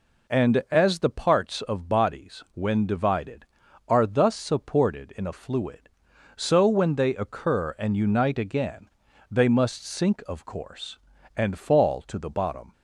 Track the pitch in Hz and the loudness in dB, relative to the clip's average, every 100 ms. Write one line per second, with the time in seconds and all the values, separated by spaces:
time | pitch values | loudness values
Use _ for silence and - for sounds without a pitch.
0 | _ _ _ 127 120 120 - 151 190 175 | _ _ _ 2 4 2 2 2 2 2
1 | 143 - - 143 90 - - 101 85 110 | -4 -2 0 0 0 -10 -6 -6 0 2
2 | 110 69 - - - - 101 107 101 95 | 2 -2 -18 -20 -18 -6 0 0 0 0
3 | 101 92 73 - _ _ _ - - 120 | 0 0 -4 -18 _ _ _ -20 0 2
4 | 110 110 202 - - 147 - 147 120 71 | 2 2 0 0 -4 -4 0 0 0 -2
5 | 71 - 95 - - 127 85 - _ _ | -14 -8 -8 -8 -6 -4 -4 -12 _ _
6 | _ _ - - - 170 202 208 175 139 | _ _ -20 -12 2 4 4 2 0 2
7 | 131 110 104 - 170 117 80 - 107 101 | 0 -2 -8 -4 -2 0 -2 -4 -2 0
8 | 107 107 135 139 104 143 123 107 104 _ | 2 2 0 -2 -4 -4 -6 -10 -20 _
9 | _ _ _ 110 123 120 127 - - - | _ _ _ 2 4 4 2 -2 -14 -2
10 | 101 202 - 87 - 87 - - - - | 0 0 -6 -12 -10 -12 -12 -16 -16 -18
11 | _ _ - - 107 90 - 151 92 65 | _ _ -14 -4 -4 -4 2 4 4 0
12 | - 87 - 87 92 65 58 _ | -8 -10 -6 -4 -4 -6 -18 _